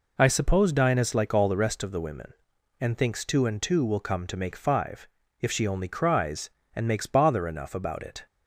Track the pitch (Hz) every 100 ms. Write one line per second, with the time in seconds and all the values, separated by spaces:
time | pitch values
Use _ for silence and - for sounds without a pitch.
0 | _ - 135 - 143 180 202 139 131 127
1 | 120 117 107 110 101 95 107 - 98 95
2 | 80 69 - _ _ _ _ _ 120 117
3 | 123 - - 143 120 107 - 175 117 104
4 | - 92 87 92 92 - - 131 80 -
5 | - _ _ _ - - 107 95 92 -
6 | 165 147 78 76 - _ _ - 113 107
7 | - 131 156 113 85 78 69 95 90 78
8 | - - - _